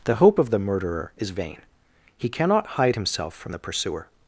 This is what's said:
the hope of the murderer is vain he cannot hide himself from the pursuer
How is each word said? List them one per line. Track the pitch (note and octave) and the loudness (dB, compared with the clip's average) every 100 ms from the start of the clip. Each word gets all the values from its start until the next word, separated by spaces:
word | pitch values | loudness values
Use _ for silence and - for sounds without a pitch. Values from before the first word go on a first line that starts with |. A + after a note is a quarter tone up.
the | - | 0
hope | A2 F#3+ G3+ | 6 6 6
of | B2+ | 2
the | G#2+ | 0
murderer | G2 G2 F2+ E2 E2 - | 0 -2 -2 -4 -8 -8
is | G2+ | -8
vain | F#2 E2 - - _ _ _ _ _ | -6 -8 -10 -20 _ _ _ _ _
he | A#2+ | -6
cannot | - E3+ G#3+ - | -2 0 0 0
hide | - B2+ | 0 2
himself | A#2 F#2+ - D#2+ | 2 -4 -4 -6
from | - - | -10 -10
the | E2 | -10
pursuer | - - G2 D#2+ - _ | -8 -6 -6 -6 -10 _